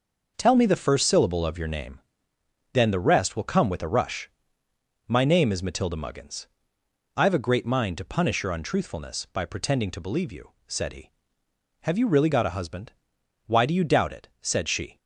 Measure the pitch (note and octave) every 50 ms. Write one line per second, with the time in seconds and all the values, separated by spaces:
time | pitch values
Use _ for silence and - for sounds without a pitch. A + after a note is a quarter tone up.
0 | _ _ _ _ _ _ _ - - A3+ C4 A#3+ A#3+ G3+ F3+ - - - C#3 C#3
1 | - - G3 F3+ B2 F2+ F2 F2 E2+ D#2+ D#2+ F2 E2 D#2 D#2 D2+ C2 C2 C2+ -
2 | _ _ _ _ _ _ _ _ _ _ _ _ _ _ _ B2+ A#2 A2 F#2+ F#2
3 | F2 C#3 F3 D3 F#2+ - - A2 G2+ - - F#3 D#3 G2+ F2+ - F2 D#2+ F#2+ B2
4 | G2 - - - - _ _ _ _ _ _ _ _ _ _ _ _ _ _ _
5 | _ - A#2 B2 C3 C#3+ E3 F3+ D#3 A2+ G2 F2+ F#2 F#2 - - G2+ F2 D#2+ D#2+
6 | D2 A#1+ A#1+ B1+ A#1+ - - - - _ _ _ _ _ _ _ _ _ _ _
7 | _ _ _ C3 D3+ G3 F#3 D3 G#2 A#2+ B2 A#2+ - A#2 B2+ C3 A#2 F#2+ E2+ E2
8 | F2+ - - - F3 C3 G2+ - - F#2+ F2 E2 D#2+ - - G3 - - - D#2+
9 | D2 C2 - - - _ _ F#2+ F2 - - G2 - - C#3 C3 G#2+ F#2+ - G2
10 | E2 F#2 A2 E3+ F#3+ B2+ F2+ C2+ A1+ - _ _ _ _ - - E2+ D2 - C#2
11 | - _ _ _ _ _ _ _ _ _ _ _ _ _ _ _ - D#3+ E3+ G#3+
12 | B3+ A#3 D#3+ C#3 D3 D#3+ - B2 G#2 E2+ E2+ G2 F2+ E2 - F2+ G#2 - _ _
13 | _ _ _ _ _ _ _ _ _ - A2 A#2 A#2+ C3+ E3+ F#3 F3+ B2+ D3 B2+
14 | F#2 D2 - - - _ _ _ - - - G#2+ E2+ - - - F2 - - _
15 | _